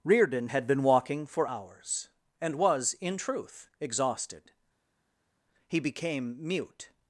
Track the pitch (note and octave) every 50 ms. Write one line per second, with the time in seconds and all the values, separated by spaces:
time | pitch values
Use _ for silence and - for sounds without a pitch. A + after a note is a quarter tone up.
0 | _ D3+ - A#3+ G#3 C#3 B2+ B2 A#2+ A#2 C3+ C3+ B2 A#2 C#3 C#3 C3+ C3+ C3 B2+
1 | - - C#3+ D3+ D3+ C#3+ - E3 D3+ A#2+ B2+ G#2+ G2 F2+ G2 - - - - -
2 | - _ _ _ _ _ _ _ D#3+ E3 C#3+ C#3+ F#3+ F#3+ D#3 C3+ B2 - - _
3 | F#3+ F3 G3 F#3 - - C4+ - - - - - - _ _ _ D3+ C3 A2+ C3
4 | - C3 A2+ - - - F2+ D2+ _ _ _ _ _ _ _ _ _ _ _ _
5 | _ _ _ _ _ _ _ _ _ _ _ _ _ _ - E3 C3+ D3 A#2+ -
6 | E3 E3+ D3+ C3+ B2 A#2+ A#2+ C3 D#3+ D#3+ F#3+ E3 - - _ - - - _ _
7 | _